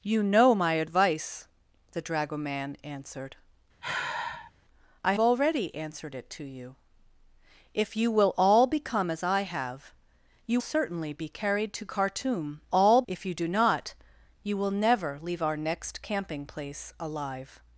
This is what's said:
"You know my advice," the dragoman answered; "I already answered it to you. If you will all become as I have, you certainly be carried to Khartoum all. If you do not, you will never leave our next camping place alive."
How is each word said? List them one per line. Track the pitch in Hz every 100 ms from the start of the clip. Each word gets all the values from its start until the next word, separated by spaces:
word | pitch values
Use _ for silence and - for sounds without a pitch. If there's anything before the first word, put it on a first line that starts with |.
"You | 202 220
know | 202 208 254
my | 214 170
advice," | 160 156 175 196 156 - - - _ _ _ _
the | 170
dragoman | 156 160 147 151 147 139 139 143
answered; | 143 139 135 135 135 - _ _ _ _ - - - - - - - _ _ _ _ _
"I | 185 202
already | 233 247 285 311 185
answered | - 156 - 151
it | 135 -
to | -
you. | 139 131 127 131 _ _ _ _ _ _ _ - _
If | - 214 214
you | 233
will | 214 196 -
all | 190 214 254
become | 311 - 220 175
as | 165
I | 180 196
have, | 190 165 127 131 - _ _ _ _ _ -
you | 240
certainly | - 311 285 170 156
be | 147 160
carried | - 208 202 214
to | -
Khartoum | 202 - 196 - 262 214 147 147 _
all. | 190 202 240 254
If | 185
you | 190
do | 170 170
not, | 196 226 156 - - - - - _
you | 202 202
will | 196
never | 196 214 240 165 143
leave | 165 170
our | 156 151
next | 156 165 - -
camping | - 202 190 147
place | 143 - 143 143 - -
alive." | 160 151 139 131 139 - _